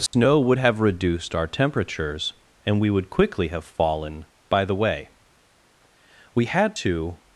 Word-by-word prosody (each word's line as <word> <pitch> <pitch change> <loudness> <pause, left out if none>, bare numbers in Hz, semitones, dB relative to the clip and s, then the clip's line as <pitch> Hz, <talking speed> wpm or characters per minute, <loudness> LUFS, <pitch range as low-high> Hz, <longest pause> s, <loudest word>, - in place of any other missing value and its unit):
Snow 135 +5 +5
would 125 -1 +4
have 120 -4 +3
reduced 90 -5 0
our 80 -1 -1
temperatures 100 - -2 0.3
and 105 0 +2
we 105 0 +2
would 95 -2 0
quickly 185 - +1
have 85 -2 -7
fallen 80 -1 -3 0.2
by 100 - +3
the 100 0 -2
way. 105 +2 -1 1.2
We 120 0 +2
had 205 - +1
to 85 - -3
100 Hz, 145 wpm, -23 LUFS, 85-120 Hz, 1.2 s, Snow